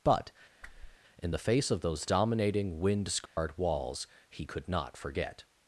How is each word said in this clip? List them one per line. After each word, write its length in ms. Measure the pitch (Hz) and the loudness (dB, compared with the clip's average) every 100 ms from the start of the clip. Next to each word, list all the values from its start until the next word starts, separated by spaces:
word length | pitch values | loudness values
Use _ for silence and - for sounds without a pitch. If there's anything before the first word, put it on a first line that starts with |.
But, 280 | 151 110 - - - _ - - - - - - | 4 4 2 -18 -20 _ -20 -16 -16 -18 -20 -6
in 100 | 87 | -4
the 80 | 87 | -2
face 320 | - 123 - | 2 2 2
of 120 | 98 | 0
those 240 | 87 78 - | 0 -2 0
dominating 720 | 92 110 113 104 101 98 80 | 2 4 2 2 2 -2 0
wind 280 | 95 104 92 | 2 2 0
scarred 460 | - - - 80 76 | -4 -4 -4 -4 0
walls, 500 | 87 73 64 67 - - _ | 0 0 -2 -8 -10 -16 _
he 160 | - | -10
could 240 | 76 - - | -6 -6 -2
not 280 | 87 67 - | -2 -2 -8
forget. 480 | 73 76 73 - - _ | -6 -4 -4 -8 -20 _